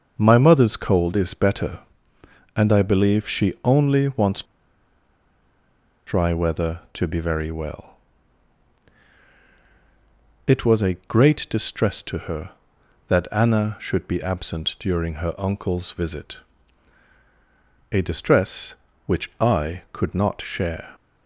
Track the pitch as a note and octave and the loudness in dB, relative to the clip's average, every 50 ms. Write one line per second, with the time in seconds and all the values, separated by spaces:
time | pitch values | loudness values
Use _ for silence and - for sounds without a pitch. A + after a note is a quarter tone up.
0 | _ _ _ - G#2+ A2 A#2 B2 C3 D#3+ E3+ C3+ B2 G#2+ - - - - G2+ F2+ | _ _ _ 2 6 6 6 8 8 8 8 6 6 2 2 -4 0 2 2 2
1 | E2+ F2 F2+ G2+ F2+ - - _ G2 G2 G2 - - C#2+ - - - _ _ _ | 2 2 0 -2 -2 -2 -2 _ 0 0 0 -2 -6 -8 -8 -12 -18 _ _ _
2 | _ _ _ _ - _ _ _ _ _ _ - G#2+ G#2 G#2+ G2+ G2 G2 G2+ F#2+ | _ _ _ _ -20 _ _ _ _ _ _ 0 2 4 4 2 4 2 2 2
3 | G2+ G2+ G2+ G#2+ - - - - G#2+ F#2+ - _ - B2 C3 D3 D3 C#3+ C#3 C#3 | 4 2 2 0 -2 -4 -2 0 0 0 0 _ 0 2 4 4 4 2 2 2
4 | C#3 C#3 C3 - G#2 G2 G2 - - _ _ _ _ _ _ _ _ _ _ _ | 0 0 0 0 0 0 -2 -4 -10 _ _ _ _ _ _ _ _ _ _ _
5 | _ _ _ _ _ _ _ _ _ _ _ _ _ _ _ _ _ _ _ _ | _ _ _ _ _ _ _ _ _ _ _ _ _ _ _ _ _ _ _ _
6 | _ - - F#2 E2+ E2+ E2+ E2 E2+ E2 D#2+ - E2+ E2 D#2+ E2 - _ _ - | _ -4 -2 0 2 2 0 0 0 -2 0 -2 -2 -4 -4 -8 -14 _ _ -4
7 | F#2 D#2+ E2 E2 D#2+ E2+ D#2+ D#2 D#2 D#2+ D#2+ D#2+ D#2 D2 - - - - _ _ | -4 -2 -2 -4 -2 -2 -4 -2 -4 -6 -6 -6 -8 -8 -10 -12 -16 -20 _ _
8 | _ _ _ _ _ _ _ _ _ _ _ _ _ _ _ _ _ _ _ _ | _ _ _ _ _ _ _ _ _ _ _ _ _ _ _ _ _ _ _ _
9 | _ _ _ _ _ _ _ _ _ _ _ _ _ _ _ _ _ _ _ _ | _ _ _ _ _ _ _ _ _ _ _ _ _ _ _ _ _ _ _ _
10 | _ _ _ _ _ _ _ _ _ - C3 - - A#2 A2+ G#2 G#2 F#2+ F2+ - | _ _ _ _ _ _ _ _ _ 2 2 2 4 2 2 4 2 -2 -2 -4
11 | _ _ - A2+ B2+ D3+ D3+ - - _ - A2 - - - - A#2 G2+ - - | _ _ 2 4 6 4 4 2 -4 _ -4 -4 -4 -4 -2 0 -2 0 0 -4
12 | - - - E2 - - E2+ D2+ D#2+ F#2+ - _ _ _ _ _ _ _ _ _ | -6 -6 -8 -8 -6 -6 -8 -8 -8 -12 -16 _ _ _ _ _ _ _ _ _
13 | _ _ F#2+ F2+ F2 - - G#2 A2+ A#2 A2+ G#2+ G#2+ G#2+ G#2+ - - - - F#2 | _ _ 0 0 0 0 -2 0 2 2 2 0 0 -2 -6 -8 -8 -4 -4 -4
14 | - - F2+ E2 - F#2 F#2+ F2+ - - - D#2+ D#2 - - _ - G2 F2+ E2+ | -2 -2 -4 -4 -2 -4 -4 -4 -4 -6 -6 -4 -6 -6 -8 _ -4 -2 0 0
15 | E2 E2+ D#2+ D2 E2 E2+ - - G2 F#2+ G2 - - G2 F2+ F2+ F2 - - - | -2 -4 -6 -4 -6 -6 -4 -2 -4 -4 -4 -2 -2 -4 -4 -2 -4 -8 -4 -4
16 | F2 D#2+ D#2+ D2 - _ - - _ _ _ _ _ _ _ _ _ _ _ _ | -6 -4 -4 -10 -12 _ -18 -18 _ _ _ _ _ _ _ _ _ _ _ _
17 | _ _ _ _ _ _ _ _ _ _ _ _ _ _ _ _ _ _ - G2 | _ _ _ _ _ _ _ _ _ _ _ _ _ _ _ _ _ _ -2 -2
18 | F2 - E2+ - - - D3+ G#2+ F#2 - - - - - - _ _ _ _ _ | -2 -2 -4 -4 2 2 2 2 2 0 -6 -8 -8 -10 -12 _ _ _ _ _
19 | _ - F#2 E2 - - _ _ A2+ A#2+ A2 D#2 D2+ D#2 E2+ F#2+ - _ - - | _ -2 -2 -2 -2 -10 _ _ 0 2 2 0 -2 -4 -8 -10 -14 _ -6 -6
20 | G#2 D#2+ - F#2 G2+ G2 - - - - - - F#2+ E2+ D#2+ D#2 - - - _ | -6 -4 -2 -2 -2 -2 -4 -6 -14 -12 -6 -6 -4 -4 -6 -8 -14 -18 -20 _
21 | _ _ _ _ _ | _ _ _ _ _